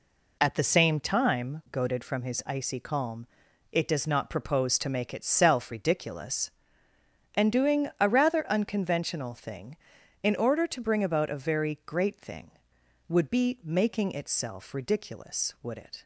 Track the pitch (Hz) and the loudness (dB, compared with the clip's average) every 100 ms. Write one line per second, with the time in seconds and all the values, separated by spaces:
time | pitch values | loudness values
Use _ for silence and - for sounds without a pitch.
0 | _ _ _ _ 147 - 139 175 165 156 | _ _ _ _ 2 2 2 4 4 2
1 | - 208 262 127 123 156 - 135 127 127 | 0 2 2 0 -4 -8 -8 -2 -2 -2
2 | - 131 123 120 - 139 - 127 - 147 | -4 -6 -4 -6 -4 -4 -4 -6 -4 -2
3 | 123 113 117 _ _ _ _ 165 160 147 | -2 -6 -12 _ _ _ _ -2 2 0
4 | 156 143 - 147 - 135 131 - 143 131 | 2 0 0 -6 0 0 2 0 -2 -4
5 | 123 - - - 170 131 - 113 151 185 | -4 -8 -4 4 6 6 0 -4 0 0
6 | - 82 104 - - _ _ _ _ _ | -4 -10 -8 -6 -8 _ _ _ _ _
7 | _ _ _ - 214 240 277 294 285 - | _ _ _ 0 2 4 4 2 0 0
8 | 202 240 311 320 - 214 208 208 180 170 | 2 6 4 2 0 -2 0 -2 0 0
9 | 165 160 127 117 - 95 107 151 _ - | -2 -6 -8 -8 -12 -12 -14 -18 _ -20
10 | _ _ 208 208 233 294 339 - 220 214 | _ _ -2 2 2 2 0 -2 0 0
11 | 190 156 151 139 147 156 156 147 - 160 | 2 2 0 -2 -2 0 0 -4 -4 0
12 | 202 - - 78 - _ _ _ _ _ | 0 -2 -14 -14 -14 _ _ _ _ _
13 | - 170 151 247 247 247 160 170 220 - | 0 0 2 2 2 -2 -2 0 0 0
14 | 196 - - - 117 95 - 139 123 208 | -2 -4 -6 -6 -6 -10 -8 -8 -2 -2
15 | - 107 - - - - 123 107 - - | -2 -14 -10 -6 -6 -8 -10 -10 -14 -20